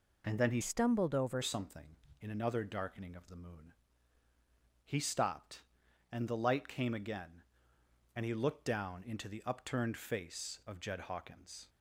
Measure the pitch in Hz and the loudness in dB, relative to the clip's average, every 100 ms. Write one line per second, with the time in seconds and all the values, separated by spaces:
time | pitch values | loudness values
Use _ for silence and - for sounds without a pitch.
0 | _ _ 107 107 120 120 - - 240 226 | _ _ -2 4 6 4 0 4 4 6
1 | 170 135 131 127 120 110 92 82 76 80 | 4 4 2 0 0 -2 -4 -10 -14 -20
2 | - - 107 107 113 120 104 104 95 - | -20 -10 -4 0 2 2 0 -2 -4 -6
3 | 92 87 - 90 87 85 82 - _ _ | -10 -12 -12 -12 -12 -14 -18 -20 _ _
4 | _ _ _ _ _ _ _ _ - 147 | _ _ _ _ _ _ _ _ -2 0
5 | - - 107 76 - - - _ _ _ | 2 2 2 2 -12 -18 -18 _ _ _
6 | _ 120 117 113 117 139 143 - 123 110 | _ -2 0 4 4 4 0 -2 0 0
7 | 101 104 85 85 _ _ _ _ _ _ | -2 -6 -6 -16 _ _ _ _ _ _
8 | _ - 113 113 139 151 - 110 95 90 | _ -2 0 4 2 2 0 0 0 -6
9 | 110 110 104 107 120 127 - 127 117 107 | -6 -6 -6 -6 -4 -4 0 2 2 0
10 | - 107 85 - - - - 95 104 92 | -2 -2 -2 -8 -8 -8 -10 -8 -4 -4
11 | - 90 - 78 87 - - _ | -4 -6 -6 -18 -16 -16 -18 _